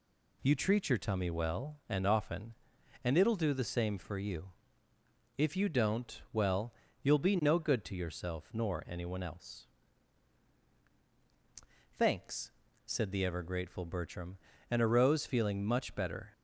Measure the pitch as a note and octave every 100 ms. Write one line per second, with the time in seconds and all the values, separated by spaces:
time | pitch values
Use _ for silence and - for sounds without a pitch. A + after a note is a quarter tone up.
0 | _ _ _ _ C3 D3 - G3+ - A#2+
1 | - F#2+ F2+ E2 D#2+ F2 C#3+ D3+ - F#2+
2 | F#2+ A2 - F2+ A2 - - _ _ -
3 | B2 D3 G#3 G3+ D#3 C3 A#2+ - A2 G2+
4 | - G2 G2+ E2 F#2 - _ _ _ _
5 | _ _ _ - D#3 F#3 G3+ C3+ G#2+ A2
6 | B2 - - A2+ G2 F#2+ A#2 - _ _
7 | C3+ D3 E3+ G3 D3+ E3+ D#3+ B2 - F2+
8 | E2+ - F2 D#2+ - A2 A2 D#2+ - F2
9 | F2 F#2 F2+ E2 - - - _ _ _
10 | _ _ _ _ _ _ _ _ _ _
11 | _ _ _ _ _ - - - _ -
12 | A3+ F#2+ - - - _ _ _ - -
13 | G2+ F#2+ F#2 F2 E2+ F#2 F2+ - E2+ F2+
14 | E2+ - F2 G2 - - _ A#2+ A2+ A#2+
15 | C3 D#3 - A#2+ G#2 G2+ G2+ A#2+ - -
16 | F2+ F2 G#2+ _